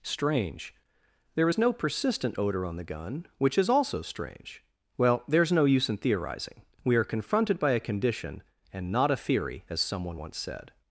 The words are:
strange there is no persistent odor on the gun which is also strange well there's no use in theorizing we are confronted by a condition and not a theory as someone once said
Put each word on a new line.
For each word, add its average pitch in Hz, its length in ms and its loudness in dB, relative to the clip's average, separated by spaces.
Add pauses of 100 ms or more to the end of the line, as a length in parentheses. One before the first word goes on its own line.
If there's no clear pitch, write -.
strange 135 680 -2 (640)
there 165 140 4
is 170 120 2
no 240 140 4
persistent 160 640 -2
odor 98 260 0
on 85 120 -6
the 87 80 -8
gun 85 420 -8 (120)
which 135 200 4
is 190 100 2
also 247 320 2
strange - 640 -12 (320)
well 120 320 4
there's 165 240 4
no 160 120 6
use 135 240 4
in 107 80 -2
theorizing 85 680 -2 (200)
we 123 100 4
are 113 100 4
confronted 202 540 0
by 143 140 2
a 117 80 2
condition 104 600 -2 (300)
and 90 180 -6
not 131 200 2
a 131 60 2
theory 78 520 -2
as 82 120 -4
someone 87 380 -4
once 78 200 -12
said - 360 -10 (180)